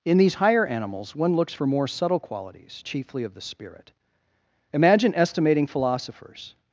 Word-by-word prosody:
In 170 +1 +3
these 190 -1 +5
higher 220 +3 +3
animals 105 - -8
one 170 +3 0
looks 170 -1 -1
for 145 - -4
more 140 0 0
subtle 175 +4 -2
qualities, 95 -2 -13
chiefly 135 -2 -7
of 105 -5 -10
the - - -20
spirit. - - -14 0.8
Imagine 190 +9 +5
estimating 160 -4 +2
philosophers 130 -2 -6
150 Hz, 150 wpm, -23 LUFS, 125-175 Hz, 0.8 s, these